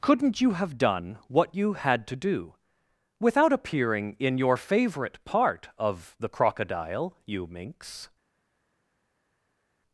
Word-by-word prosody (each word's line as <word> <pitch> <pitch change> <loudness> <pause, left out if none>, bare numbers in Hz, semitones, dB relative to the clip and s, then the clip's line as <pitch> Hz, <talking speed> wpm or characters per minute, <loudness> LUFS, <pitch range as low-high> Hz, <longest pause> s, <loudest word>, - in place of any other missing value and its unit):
Couldn't 280 -5 +3
you 255 -1 +6
have 175 -9 -4
done 95 +1 0
what 165 +5 +3
you 205 +2 0
had 125 - +1
to 125 - -7
do, 190 +9 -3 0.6
without 280 +7 +5
appearing 115 - 0
in 130 -1 +1
your 130 -1 +4
favourite 195 - 0
part - - +1
of 100 -6 -4
the - - -5
crocodile, 160 - -2
you 95 -4 -6
minx? 90 +2 -13
135 Hz, 120 wpm, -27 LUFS, -, 0.6 s, you